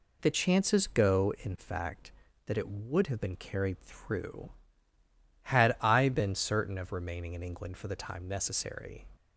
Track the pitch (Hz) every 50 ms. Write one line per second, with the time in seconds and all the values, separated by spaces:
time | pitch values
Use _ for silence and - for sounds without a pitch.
0 | _ _ _ _ - 156 - - - 180 180 196 190 - - 202 - - - -
1 | 107 98 95 95 98 101 - - - 104 92 - - - 87 82 87 82 - -
2 | - - - - - _ _ _ _ - 104 110 87 - 101 104 107 117 139 180
3 | 202 - 127 107 - 95 90 - - - - 98 98 95 92 - - - - -
4 | - - - 117 - - - - - - - - - _ _ _ _ _ _ _
5 | _ _ _ _ _ _ _ _ _ - 135 127 117 113 - - - 110 110 127
6 | 135 135 127 131 107 98 95 - - - 107 107 - - 98 92 90 - 101 90
7 | 87 87 87 87 87 85 87 85 87 90 87 - 95 95 92 - - 98 98 -
8 | - - 92 90 90 92 98 95 - - - - - - - - - - - -
9 | - - - _ _ _ _